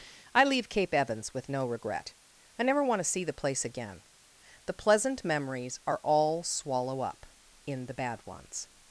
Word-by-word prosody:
I 255 - +10
leave 265 -4 +2
Cape 190 -4 0
Evans 115 -6 0
with 130 +1 -7
no 135 -1 -1
regret: 120 -2 -5 0.4
I 235 - +1
never 270 +3 +4
want 240 -6 +2
to - - -1
see 180 +3 +1
the 150 -4 -3
place 135 -3 -1
again. 115 -7 -9 0.6
The - - -4
pleasant 220 +5 +3
memories 130 -6 -2
are - - 0
all 155 +2 +4
swallow 130 -5 -1
up - - -6 0.4
in 130 -3 -6
the 135 - -9
bad 125 -4 -5
ones." - - -9
140 Hz, 175 wpm, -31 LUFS, 125-195 Hz, 0.6 s, I